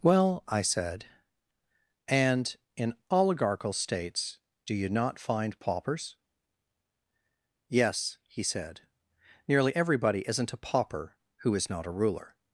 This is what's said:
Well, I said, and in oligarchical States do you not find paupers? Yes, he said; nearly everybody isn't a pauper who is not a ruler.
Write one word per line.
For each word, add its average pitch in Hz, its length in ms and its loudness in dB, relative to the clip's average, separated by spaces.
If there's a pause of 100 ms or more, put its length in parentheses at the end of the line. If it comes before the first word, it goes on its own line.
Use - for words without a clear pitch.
Well, 185 440 6
I 104 160 0
said, 87 420 -2 (1000)
and 131 480 2 (200)
in 113 200 -2 (160)
oligarchical 156 600 2
States - 680 -6 (260)
do - 80 -4
you 98 160 0
not 117 300 -2
find 107 400 -2
paupers? 104 560 -6 (1500)
Yes, 117 520 0 (100)
he - 120 -10
said; 85 400 -6 (680)
nearly 139 260 4
everybody 120 540 2
isn't 113 260 -2
a 120 40 -10
pauper - 600 -4 (260)
who 110 120 2
is 95 140 -4
not 85 180 -6
a 87 40 -8
ruler. 95 440 -4 (180)